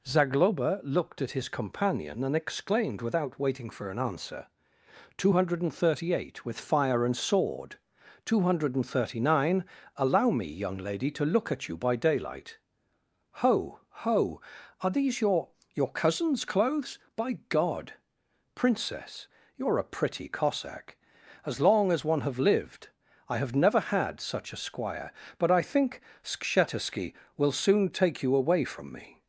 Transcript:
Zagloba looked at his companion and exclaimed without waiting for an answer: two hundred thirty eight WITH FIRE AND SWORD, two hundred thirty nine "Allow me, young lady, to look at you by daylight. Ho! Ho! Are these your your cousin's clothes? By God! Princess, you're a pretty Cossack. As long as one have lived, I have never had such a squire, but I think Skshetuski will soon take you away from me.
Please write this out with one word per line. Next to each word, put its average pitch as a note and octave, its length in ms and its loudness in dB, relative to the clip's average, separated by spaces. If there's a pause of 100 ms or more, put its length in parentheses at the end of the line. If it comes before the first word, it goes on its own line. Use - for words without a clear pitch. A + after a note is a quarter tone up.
Zagloba D3 800 2
looked D3 380 -2
at C3+ 160 -4
his B2+ 100 -4
companion G#2+ 760 -2
and C3+ 120 0
exclaimed D#3+ 680 -2
without C3+ 340 -2
waiting C3 320 -2
for G2+ 220 -8
an G2+ 80 -4
answer: F2+ 480 -6 (680)
two G3 180 4
hundred F3 300 2 (120)
thirty E3 400 0
eight - 320 -6
WITH A#2 120 -6
FIRE C3 460 2
AND B2 140 2
SWORD, D2+ 600 -2 (460)
two A3+ 160 2
hundred E3 420 2
thirty A#2+ 500 0
nine D#3+ 340 2 (320)
"Allow F3 320 2
me, A#2 160 0
young F#2 320 -4
lady, G#2 340 -4
to D3 140 -2
look G3 260 0
at - 160 -6
you E3 80 -6
by B2 220 0
daylight. F2+ 600 -2 (840)
Ho! C3+ 360 2 (100)
Ho! D3 500 0 (400)
Are F#3 100 0
these C4+ 300 0
your F#3+ 300 2 (240)
your C3+ 180 0
cousin's C#4 540 0
clothes? B3+ 520 0 (200)
By A#3+ 160 -2 (160)
God! D3+ 420 0 (640)
Princess, - 720 -2 (300)
you're B3+ 200 0
a - 140 -4
pretty - 380 -4
Cossack. - 680 -4 (480)
As B2+ 160 -6
long G3 320 4
as D#3+ 140 0
one D3+ 160 2
have B2+ 180 -4
lived, C#3+ 480 0 (400)
I B2 80 -2
have A#2+ 180 -2
never F3+ 280 4
had B2+ 400 -2
such - 320 -8
a - 80 -12
squire, F2 500 -8 (260)
but E3+ 140 2
I F3+ 100 4
think C#4 380 0 (240)
Skshetuski - 880 -2 (240)
will C#3+ 160 2
soon G3+ 380 2
take F3 320 0
you C3 120 2
away C#3 300 2
from C#2 300 -8
me. - 240 -18 (100)